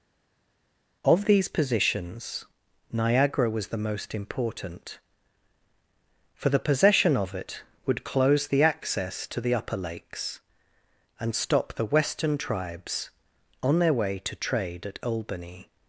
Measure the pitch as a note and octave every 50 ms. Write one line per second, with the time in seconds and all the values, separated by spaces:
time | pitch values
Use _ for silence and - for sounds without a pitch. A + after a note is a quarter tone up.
0 | _ _ _ _ _ _ _ _ _ _ _ _ _ _ _ _ _ _ _ _
1 | - C3+ D#3+ G3 G3+ - G3+ G3 F#3 - - - D3 B2+ B2+ G#2 - - - G#2
2 | F2+ F2 F#2 A#2 - - - - - _ _ _ _ _ _ _ _ _ - A2+
3 | A2+ A#2 A#2+ B2+ C#3 C#3 - - B2 A2+ A2 A2 G2 - - A2 G#2+ G#2+ G#2+ G#2
4 | - - - G#2+ G2+ - - - A#2+ A2+ - - - F2+ E2+ - _ - - -
5 | _ _ _ _ _ _ _ _ _ _ _ _ _ _ _ _ _ _ _ _
6 | _ _ _ _ _ _ _ _ - C#3 C3+ C#3 - - C#3+ C3 - G#3 G3+ -
7 | - F3+ C#3+ A2 G2 F#2 G2+ F#2 - - - - - _ _ _ _ - B2 -
8 | _ - - C3+ C3 C3+ C#3+ D3 - - - C3+ D3+ D#3+ D3 - - - - -
9 | F#2 F#2+ - - - - - B2 A#2 B2 A#2+ A2 - - - G2 F2+ E2+ E2+ F2+
10 | _ _ - - - - - - _ _ _ _ _ _ _ _ _ _ _ _
11 | _ _ _ _ A#2 A2+ G#2+ - - - D#3 C3 - - - - A2+ G#2+ C#3 D3+
12 | D#3 - - - - D3+ D3 C#3 - - A#2 F#2+ F#2 F2 E2+ E2 - - - -
13 | - - _ _ _ _ _ _ _ _ _ _ - C3 D#3 F3 F3 E3 C#3+ A#2+
14 | G#2+ G2 G2 F#2+ _ - - - - - - A2+ G2 F2 F2 F2 - G2+ - -
15 | - A#2+ A#2 A2+ G#2+ - G2 F2+ F2 F2 F2+ F#2+ - _ _ _ _